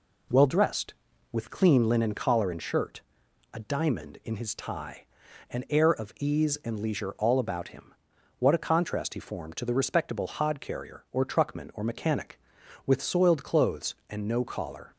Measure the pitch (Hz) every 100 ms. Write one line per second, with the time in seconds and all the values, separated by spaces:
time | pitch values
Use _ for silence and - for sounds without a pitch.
0 | _ _ _ 123 143 165 202 - - -
1 | _ _ _ 117 - - 185 131 113 117
2 | 110 104 - 117 98 85 - 160 107 -
3 | _ _ _ _ _ 117 107 143 160 92
4 | 76 73 - 110 113 - - 85 76 71
5 | _ _ - - - 123 - 147 160 -
6 | 107 - 143 147 156 - 120 110 110 104
7 | 98 - 113 131 104 87 - - - _
8 | _ _ _ _ 127 160 - 165 175 90
9 | 76 101 - 95 78 - 117 123 131 170
10 | - 107 92 - 151 147 - 73 69 -
11 | _ 127 131 - - - 71 - 110 -
12 | 165 135 - - _ _ - - - 131
13 | - 175 180 156 - 160 117 76 - -
14 | _ 104 104 120 123 - 73 69 -